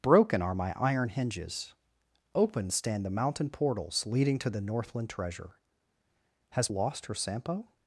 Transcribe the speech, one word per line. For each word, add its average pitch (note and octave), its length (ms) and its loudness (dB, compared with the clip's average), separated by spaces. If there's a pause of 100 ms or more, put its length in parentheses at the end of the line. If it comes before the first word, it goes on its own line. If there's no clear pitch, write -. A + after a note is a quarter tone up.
Broken D#3+ 400 8
are F2+ 140 0
my F#2 240 -2
iron C3 300 2
hinges, G#2+ 640 -6 (580)
Open E3 380 0
stand G#2 340 -2
the F#2+ 60 -4
mountain C#3+ 400 -2
portals A2 560 -2
Leading C3+ 320 2
to B2+ 100 -2
the G#2 120 -4
Northland A2+ 500 -4
treasure. F2+ 480 -8 (920)
Has B2 160 0
Lost G#2 400 -2
her G#2 80 -6
Sampo?" E3+ 580 -6 (140)